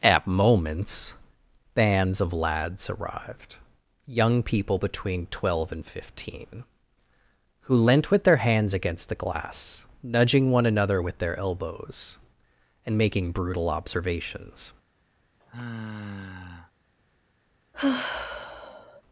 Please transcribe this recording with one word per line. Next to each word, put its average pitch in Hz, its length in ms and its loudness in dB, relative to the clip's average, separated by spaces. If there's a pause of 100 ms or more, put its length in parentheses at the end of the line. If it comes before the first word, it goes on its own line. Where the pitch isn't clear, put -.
At 92 220 6
moments, 92 880 2 (640)
bands 95 460 2
of 90 120 0
lads 80 560 -2
arrived - 680 -10 (500)
young 117 340 4
people 101 380 0
between 92 480 -4
twelve 85 440 -2
and 80 140 -8
fifteen, - 800 -12 (1000)
who 131 140 2
leant 123 340 6
with 202 140 4
their 170 140 6
hands 107 360 2
against 87 360 -2
the 110 60 -4
glass, - 680 -6 (180)
nudging 123 480 4
one 123 140 6
another 101 380 4
with 87 160 -4
their 85 200 -2
elbows, 87 800 -6 (680)
and 110 100 0
making 101 360 2
brutal 90 360 -2
observations. 85 1040 -6 (4000)